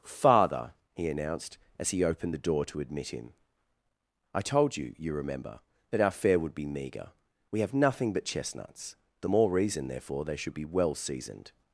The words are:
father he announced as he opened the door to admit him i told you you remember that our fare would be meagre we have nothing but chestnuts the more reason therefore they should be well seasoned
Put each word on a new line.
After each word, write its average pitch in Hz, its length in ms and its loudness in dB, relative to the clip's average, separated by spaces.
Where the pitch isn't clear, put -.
father 87 680 4
he 85 140 -4
announced 76 500 -4
as - 120 -2
he 90 120 2
opened 82 320 0
the 76 40 -4
door 73 280 0
to - 140 -8
admit 71 300 -6
him 58 240 -10
i 98 80 0
told 143 360 2
you 60 200 -8
you 78 160 -4
remember 67 460 -6
that 107 100 2
our 101 100 6
fare 92 280 4
would 80 160 -2
be 73 100 -6
meagre 67 460 -8
we 107 100 0
have 104 120 0
nothing 135 400 2
but 90 120 -2
chestnuts - 720 -8
the - 80 -2
more 104 240 6
reason 90 380 0
therefore 67 360 -6
they 76 120 -4
should - 180 -8
be 76 100 -6
well 80 300 2
seasoned 55 580 -8